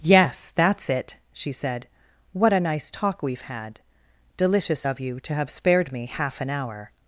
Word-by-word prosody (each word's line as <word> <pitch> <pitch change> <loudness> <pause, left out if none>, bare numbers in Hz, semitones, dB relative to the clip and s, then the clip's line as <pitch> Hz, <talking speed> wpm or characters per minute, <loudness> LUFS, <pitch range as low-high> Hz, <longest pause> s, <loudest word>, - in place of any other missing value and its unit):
"Yes, 185 +2 +6
that's 185 +3 +3
it," 130 - -2
she 60 - -5
said. 125 -2 -3 0.5
"What 215 +3 +4
a 190 - +5
nice 155 -4 0
talk 200 -2 -3
we've 130 -4 -5
had. 110 -3 -11 0.5
Delicious 185 -6 +2
of 135 0 -2
you 130 -1 -6
to 150 +3 -6
have 150 -2 -2
spared 180 -5 +3
me 120 -2 -7
half 140 +1 -4
an 135 - -4
hour." 115 -7 -6
140 Hz, 180 wpm, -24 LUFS, 130-180 Hz, 0.5 s, Yes